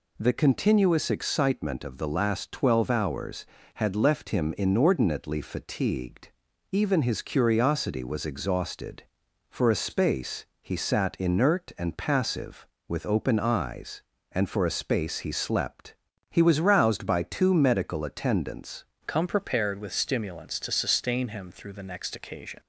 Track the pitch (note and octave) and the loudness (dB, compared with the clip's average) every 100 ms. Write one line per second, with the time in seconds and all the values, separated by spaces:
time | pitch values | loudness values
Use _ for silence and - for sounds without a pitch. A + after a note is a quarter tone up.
0 | _ - A2 - C#3+ B2+ G#3 G#3+ F#3+ E3 | _ -2 0 4 2 4 4 4 4 2
1 | - A2 - - C3+ B2+ D2 C2 C#2 C2 | 0 -2 -2 0 0 0 -4 -4 -6 -4
2 | D2+ D#2+ G2+ G2 - - C3 A2+ G#2+ A#2 | -2 0 0 -2 -6 0 4 4 4 0
3 | F#2+ B1 G#1+ G#1 - - - - G#2+ G2+ | 0 -2 -6 -10 -16 -20 -20 -2 0 4
4 | C3 D3+ - F#2+ D#2 - F#2+ G2+ D#3 E3+ | 2 2 0 0 0 0 2 4 4 4
5 | G2+ D2 - D#2 C#2+ D#2 - - B2+ C#2 | 2 2 -2 -4 -4 -8 -8 -4 -2 -2
6 | B1 - - _ _ _ _ G3 G#3 F#3 | -6 -14 -20 _ _ _ _ 0 2 2
7 | B2 G#2+ - C#3 A#2 A2+ B2+ D3+ G#2 C#2 | 2 -2 -2 2 4 4 2 0 -4 -4
8 | B1 D2+ D#2+ C#2 F#2 F#2 F2 - G#1+ G#1 | -4 -4 -4 -4 0 0 -2 -6 -10 -12
9 | - _ _ _ _ - A#2+ G#2+ - - | -20 _ _ _ _ 2 2 2 0 0
10 | F#3 D2 - - - _ - F#2 - A2+ | 0 0 -4 -12 -16 _ -6 -4 0 0
11 | F#2+ - F#2 F2+ C3+ F3+ - - E2+ - | 0 0 0 4 2 0 -6 -6 -6 -4
12 | - C#3 A#2+ - G#1+ - - _ _ E2+ | -2 0 0 -6 -8 -14 -20 _ _ -4
13 | F2 G#2+ C#3+ A2+ A2 A2 C2 G#1 G#1 - | 0 0 2 2 2 0 -2 -6 -12 -16
14 | _ _ _ F2+ F#2+ G#2 E2+ - - G#2+ | _ _ _ 0 0 2 0 -2 -2 0
15 | D#2 - - - - G#2+ C#2 - - _ | 0 -4 -6 -6 -2 -2 -2 -8 -20 _
16 | _ _ _ - E3 D3 F3 G3 A2+ G#2+ | _ _ _ 2 4 4 4 4 4 2
17 | G2 F2+ F2 - F#3 F3+ C3+ G2+ F2 E2 | 0 0 -2 0 2 4 4 2 0 -4
18 | D2+ - C3 G2+ B1+ A1 G1+ - _ _ | -4 -4 0 0 -2 -8 -12 -16 _ _
19 | - D#3 F3 G3+ - A#2+ G#2 G2 G2+ - | -4 -2 0 -2 0 0 0 -4 -6 -6
20 | - B2+ G#2 E2+ D#2 - - - - - | -2 -2 -2 -8 -10 -8 -6 -4 0 0
21 | - B2 B2 G#2 F#2 - G2+ G2 F#2+ F2+ | 0 -2 -2 -6 -10 -12 -12 -10 -10 -8
22 | - - - D#2 - - | -10 -10 -12 -12 -12 -14